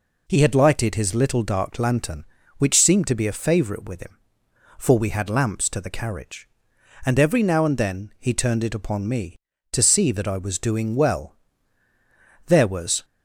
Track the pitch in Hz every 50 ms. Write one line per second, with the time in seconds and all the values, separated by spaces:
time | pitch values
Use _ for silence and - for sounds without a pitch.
0 | _ _ _ _ _ _ 190 143 151 - - 131 139 156 143 - 117 110 - 110
1 | 107 95 101 117 131 - - 123 110 98 104 95 95 - - - 117 120 123 117
2 | - - 80 76 - - _ _ _ _ _ - 139 139 - - - - 185 208
3 | 160 - 127 110 110 104 98 - - 156 165 180 135 104 101 107 101 98 92 87
4 | - - - _ _ _ _ _ _ _ _ _ _ _ - - - - 131 110
5 | 113 101 80 107 104 101 104 131 139 110 92 - - - - 101 92 92 - -
6 | 120 117 101 80 64 _ - - - _ _ _ _ _ _ _ _ _ _ -
7 | - 131 127 127 147 160 214 254 214 190 165 160 160 151 143 120 110 98 92 95
8 | 101 104 - _ - 127 113 - - 123 117 113 113 113 107 107 - - 104 101
9 | 98 104 127 120 92 82 - _ _ _ _ _ _ _ - - 117 - - 208
10 | 202 139 101 101 95 104 95 98 87 101 95 - - 117 107 110 113 110 110 127
11 | 151 135 95 69 71 - _ _ _ _ _ _ _ _ _ _ _ _ _ _
12 | _ _ _ _ _ _ _ _ _ - 175 160 120 95 95 87 85 87 - -
13 | - _ _ _